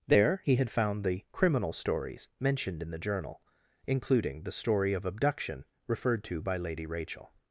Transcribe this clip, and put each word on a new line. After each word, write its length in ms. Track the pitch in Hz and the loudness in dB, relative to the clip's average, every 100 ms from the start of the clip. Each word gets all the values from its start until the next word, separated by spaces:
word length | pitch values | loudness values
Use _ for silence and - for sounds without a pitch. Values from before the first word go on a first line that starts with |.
| - | 6
There 340 | 135 110 185 | 6 6 2
he 120 | - | 2
had 160 | 127 123 | 2 2
found 340 | - 107 101 | 0 0 0
the 200 | 101 90 _ | 0 -2 _
"criminal 420 | - 185 135 87 | 2 4 4 0
stories" 540 | - - 80 67 - - _ | -2 0 0 -4 -10 -16 _
mentioned 420 | 135 135 - 82 | -2 0 -4 -6
in 100 | 80 | -6
the 60 | 82 | -6
journal 440 | 104 101 76 - _ _ _ _ - | -4 -4 -6 -12 _ _ _ _ -2
including 560 | 135 - 127 76 73 | -2 4 2 2 -4
the 80 | 90 | -6
story 400 | - - 104 98 | -4 0 2 2
of 120 | 95 95 | 0 -2
abduction 580 | 101 139 - - 71 - _ - | 0 0 0 -8 -10 -12 _ -6
referred 380 | 117 127 117 | -2 0 0
to 180 | - 82 | -2 -4
by 140 | 95 92 | -2 -2
Lady 280 | 87 80 | -4 -4
Rachel. 460 | 80 82 80 - - _ _ | -4 -6 -6 -10 -14 _ _